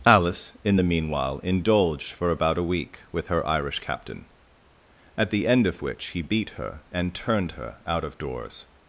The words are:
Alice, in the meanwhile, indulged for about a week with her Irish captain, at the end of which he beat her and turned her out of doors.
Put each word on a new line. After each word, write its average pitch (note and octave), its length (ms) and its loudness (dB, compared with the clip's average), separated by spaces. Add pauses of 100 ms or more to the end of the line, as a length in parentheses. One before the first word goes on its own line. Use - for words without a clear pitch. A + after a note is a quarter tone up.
Alice, F#2+ 580 4
in G2+ 140 4
the F#2 80 4
meanwhile, D2+ 560 0
indulged F#2 720 2
for F2 160 0
about E2 280 2
a F2 60 0
week E2+ 360 -4 (120)
with E2+ 160 -4
her E2+ 180 0
Irish D2 340 -2
captain, - 460 -8 (920)
at G#2+ 120 0
the G2+ 160 0
end B2 200 4
of F2 160 -2
which C2 260 -6
he F2 140 -6
beat A2 300 -2
her A#1 380 -10
and F2+ 240 -4
turned F#2 380 -2
her A1+ 340 -12
out E2 200 -2
of D2 120 -12
doors. B1 480 -8 (220)